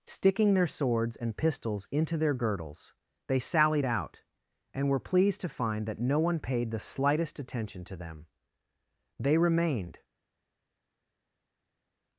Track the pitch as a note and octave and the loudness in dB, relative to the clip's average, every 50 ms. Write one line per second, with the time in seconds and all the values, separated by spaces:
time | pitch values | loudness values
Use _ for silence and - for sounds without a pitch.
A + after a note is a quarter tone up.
0 | _ - - - - F#3+ F#3+ - G#3+ G#3 G3 F#3 F3+ D#3 - - C#3+ B2+ A#2+ A2+ | _ -10 -10 2 2 2 4 4 4 4 6 4 4 2 0 0 0 2 2 2
1 | A2+ A#2 A2+ - A#2+ A#2 A2 - D#3 D#3+ D3+ - - A#2 G#2+ G2+ - _ - D3+ | 0 -2 -2 -4 -4 -4 -2 0 0 0 0 0 -2 -2 -2 -2 -4 _ -2 -2
2 | D#3+ - E3+ D3+ D#3 D3+ C#3 A#2+ A#2+ A2 G#2 F2+ E2 D2+ D2+ - - - _ _ | 0 0 0 0 0 0 0 0 0 0 0 -2 -4 -8 -10 -12 -14 -16 _ _
3 | _ _ _ _ _ - C3+ C3 - - - D#3+ D#3 D#3 D#3 D3+ C3+ B2 A#2 G#2 | _ _ _ _ _ -2 -2 0 0 2 2 4 4 4 4 2 2 0 0 -2
4 | D#2 - - - _ _ _ _ _ _ _ _ _ _ _ B2+ C#3 C#3 C#3 B2+ | -2 -6 -10 -20 _ _ _ _ _ _ _ _ _ _ _ -2 0 0 0 0
5 | - - - F3+ F#3+ G3+ F#3+ - - D#3 - - B2 A2 G#2+ G#2+ G#2+ G#2+ G#2 - | -2 2 2 4 4 4 2 0 -6 -8 -4 -2 -2 -2 0 -2 -2 -4 -2 -2
6 | A#2+ B2+ C#3 D#3 D#3+ E3+ E3+ D#3+ - A#2+ C3 A#2+ B2 A2+ A2 G#2 - - - - | 0 0 2 2 2 2 0 -2 -2 -2 0 0 0 -2 -2 -4 -4 -4 -2 0
7 | C3+ C#3 D3+ D#3 E3 - - - B2+ - - A#2+ A2 G2+ - F#2 F2 - G2 E2 | 2 2 2 2 0 -4 -4 -10 -8 -6 -4 -4 -4 -4 -6 -10 -8 -8 -8 -8
8 | E2+ E2 D#2+ D#2 D#2 _ _ _ _ _ _ _ _ _ _ _ _ _ _ _ | -8 -10 -10 -12 -16 _ _ _ _ _ _ _ _ _ _ _ _ _ _ _
9 | _ _ _ - A#2 C#3 D#3 E3 E3+ E3+ E3 E3 E3+ E3 C#3+ G#2+ F2+ D#2+ D2 - | _ _ _ -4 0 2 4 4 4 4 4 2 2 2 0 -2 -2 -6 -10 -16
10 | _ _ _ _ _ _ _ _ _ _ _ _ _ _ _ _ _ _ _ _ | _ _ _ _ _ _ _ _ _ _ _ _ _ _ _ _ _ _ _ _
11 | _ _ _ _ _ _ _ _ _ _ _ _ _ _ _ _ _ _ _ _ | _ _ _ _ _ _ _ _ _ _ _ _ _ _ _ _ _ _ _ _
12 | _ _ _ | _ _ _